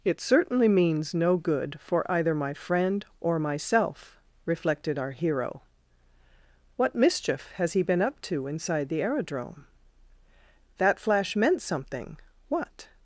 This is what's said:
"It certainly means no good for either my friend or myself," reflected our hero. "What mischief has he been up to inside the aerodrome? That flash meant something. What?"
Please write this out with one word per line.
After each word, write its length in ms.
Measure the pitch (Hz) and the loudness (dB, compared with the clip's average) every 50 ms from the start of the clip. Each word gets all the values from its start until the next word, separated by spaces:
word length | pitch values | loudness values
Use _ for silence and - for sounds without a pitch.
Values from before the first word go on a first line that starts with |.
| _ | _
"It 160 | 202 165 - | -2 -2 -2
certainly 480 | - - 247 311 - - 247 254 233 | 2 4 4 4 4 2 0 4 4
means 460 | 220 202 185 175 165 160 151 156 - - | 6 6 6 4 4 2 0 -2 -2 -2
no 240 | 165 165 175 185 | 0 2 2 2
good 420 | 180 170 175 151 131 131 143 147 - | 2 0 -2 0 0 -2 -6 -8 -14
for 300 | - - 175 170 - - | -6 -2 -2 -2 -2 0
either 220 | 180 170 160 165 156 | -2 0 2 2 0
my 200 | 151 143 139 143 | 0 -2 -4 -6
friend 520 | - - - 175 175 180 185 196 202 - _ _ _ | -8 -2 0 2 2 2 2 0 -2 -4 _ _ _
or 200 | - 170 170 160 | -2 0 0 0
myself," 800 | 156 147 143 147 - - 233 226 196 - - - - - - _ _ _ _ _ _ | 0 -2 -2 -4 -2 2 2 2 2 2 -4 -10 -20 -20 -20 _ _ _ _ _ _
reflected 520 | - 165 - - 165 151 - - 160 143 | -4 -4 0 0 -2 -2 0 -2 -4 -2
our 140 | 139 131 135 | -2 -4 -6
hero. 500 | 135 123 165 165 147 131 120 - - - _ _ _ _ _ _ _ _ _ _ _ _ _ _ _ _ _ _ _ _ _ _ _ | -4 -2 -2 0 0 0 -2 -4 -8 -12 _ _ _ _ _ _ _ _ _ _ _ _ _ _ _ _ _ _ _ _ _ _ _
"What 200 | - 247 254 - | -2 -2 -2 2
mischief 560 | 240 240 349 - - - - 135 - - - - | 2 2 2 2 0 -4 -4 -4 -4 -6 -14 -4
has 180 | - 180 165 - | -4 -4 0 0
he 100 | 190 180 | 0 2
been 180 | - 180 175 | 2 2 2
up 180 | 196 262 294 - | 2 0 -2 -8
to 260 | - - 175 143 131 | -8 -6 -4 -4 -4
inside 420 | 139 151 160 - - 170 151 143 135 | -4 -6 -6 -4 -2 -2 -2 -2 -2
the 120 | 165 160 | -2 -2
aerodrome? 640 | 147 226 277 294 185 - 147 127 123 110 - - - _ _ _ _ - _ _ - - - _ _ _ _ _ _ _ _ _ _ _ _ | -2 -2 -2 -4 -4 -4 -6 -8 -8 -8 -14 -20 -20 _ _ _ _ -20 _ _ -20 -20 -20 _ _ _ _ _ _ _ _ _ _ _ _
That 220 | - 185 196 - - | 2 2 2 2 2
flash 360 | - 220 208 202 190 - - | 0 0 0 0 0 -2 0
meant 260 | 208 220 294 370 339 | 0 2 2 2 0
something. 560 | - - 170 139 135 - 143 127 - - 156 - - - _ _ _ _ | -2 -4 -6 -6 -4 -8 -10 -10 -10 -12 -16 -18 -20 -20 _ _ _ _
What?" 380 | 285 339 - - _ - - - _ _ _ | -4 -4 -4 -8 _ -20 -20 -20 _ _ _